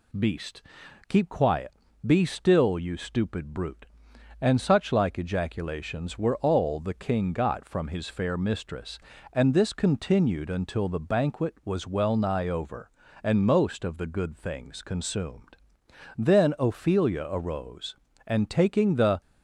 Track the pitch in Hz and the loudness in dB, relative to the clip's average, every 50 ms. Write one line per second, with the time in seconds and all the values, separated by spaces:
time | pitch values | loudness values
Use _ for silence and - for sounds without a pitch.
0 | _ _ - 101 107 110 107 - - - _ - _ - - - - - - - | _ _ -4 0 0 0 0 -2 -10 -16 _ -20 _ -20 -20 -20 -20 -20 -20 -20
1 | - _ - 202 196 - - - 143 117 87 69 64 - _ _ _ _ _ _ | -8 _ 2 2 2 2 0 2 4 4 4 2 -2 -10 _ _ _ _ _ _
2 | - 113 151 190 185 - - - _ 185 185 170 131 104 90 87 87 87 87 80 | 2 4 4 4 4 0 -2 0 _ 4 6 6 6 4 2 0 -4 -6 -6 -8
3 | - - - 123 110 - - 90 76 73 76 87 90 78 - _ - _ - - | -10 -4 -2 -2 -2 0 -4 -8 -8 -6 -6 -6 -6 -6 -8 _ -20 _ -20 -20
4 | - - - - - - - - 135 131 131 123 - - 190 208 - - 131 110 | -20 -20 -20 -20 -20 -20 -10 0 2 2 2 2 4 4 4 4 4 2 2 2
5 | 101 92 - - 87 85 95 92 85 80 - - 85 78 78 76 73 - - 82 | 2 2 -2 -6 -6 -2 -2 -2 -2 -4 -6 -8 -8 -6 -8 -8 -10 -10 -10 -8
6 | 85 87 - - 104 117 127 - - 147 165 135 87 73 76 78 80 95 90 _ | -8 -10 -6 -2 -2 -2 -2 0 0 2 2 2 2 0 -4 -4 -6 -8 -8 _
7 | - - 123 110 98 92 85 113 123 113 71 - - - - 95 80 76 85 87 | -4 -2 0 0 0 -2 -2 -2 -2 -2 -2 -4 -8 -8 -6 -6 -6 -4 -6 -8
8 | 76 - - - 92 90 90 87 95 104 110 - - - - 64 - - - - | -8 -10 -6 -4 -4 -2 -2 -2 0 -2 -2 -4 -6 -12 -14 -14 -12 -16 -18 -18
9 | - - - - - - - 127 131 135 131 175 214 - - - - 185 147 - | -20 -20 -20 -20 -20 -6 0 2 2 4 4 4 2 2 0 0 2 2 2 0
10 | - - 185 196 175 123 90 76 76 82 90 90 92 - - 113 101 92 87 85 | 0 2 2 4 4 2 0 -2 -4 -4 -4 -4 -4 -2 -2 -2 -2 0 -2 -4
11 | 78 - 110 117 135 147 - - 165 160 _ _ _ 101 95 90 - 90 92 98 | -4 -2 0 0 0 -2 -2 -4 -6 -6 _ _ _ -6 -6 -6 -6 -4 -2 0
12 | 104 107 113 110 104 98 95 95 90 90 87 82 78 71 - - - _ _ _ | 2 2 2 2 0 0 0 -2 -2 -2 -2 -4 -4 -6 -12 -14 -14 _ _ _
13 | _ - - - - 107 107 104 98 107 143 180 143 104 - - - 92 82 82 | _ -20 -20 -6 -2 2 2 4 4 4 4 4 2 0 -4 -6 -8 -8 -6 -6
14 | 87 82 80 98 90 82 73 - - 95 78 65 62 67 - - - - 98 87 | -8 -6 -4 -4 -4 -4 -6 -10 -8 -8 -8 -8 -12 -16 -18 -18 -10 -6 -6 -6
15 | 85 - - 107 90 71 62 - - _ - _ _ _ _ _ _ _ _ - | -4 -4 -4 -6 -6 -6 -10 -16 -20 _ -20 _ _ _ _ _ _ _ _ -20
16 | - - - - 110 143 190 208 175 147 147 - 135 120 - - - 165 185 202 | -20 -14 -8 -2 2 4 6 6 6 4 2 0 -2 -2 -2 -2 0 0 2 2
17 | 175 120 87 73 78 76 95 90 85 85 78 73 64 62 62 - - - - _ | 2 0 0 -2 -6 -4 -6 -4 -4 -4 -6 -6 -8 -12 -16 -14 -14 -14 -14 _
18 | _ _ _ _ _ - 113 110 104 - - 170 180 196 - 208 214 208 165 120 | _ _ _ _ _ -2 0 0 0 0 2 2 2 2 2 2 2 2 2 4
19 | 113 107 98 90 _ _ _ _ | 4 4 4 0 _ _ _ _